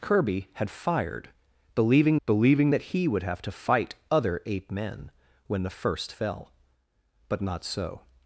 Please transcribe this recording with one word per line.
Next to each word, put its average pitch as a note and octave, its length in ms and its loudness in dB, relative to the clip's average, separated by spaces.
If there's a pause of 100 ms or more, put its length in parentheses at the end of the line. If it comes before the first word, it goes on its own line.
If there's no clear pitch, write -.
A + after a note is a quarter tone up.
Kirby G#2+ 520 0
had G#2 160 -4
fired G#2 600 -4 (460)
believing D3 500 4
believing C3+ 440 4
that C#3+ 120 2
he F3+ 240 -2
would G2+ 160 0
have F2+ 200 -6
to G2+ 100 -8
fight - 440 -2 (140)
other G#2 360 0
ape G2 260 -6
men G#2 400 -8 (340)
when G2 160 -2
the F#2 80 -4
first - 420 -4
fell. - 420 -8 (760)
But G#2 140 -4
not F2+ 220 -4
so. F#2 380 -8 (240)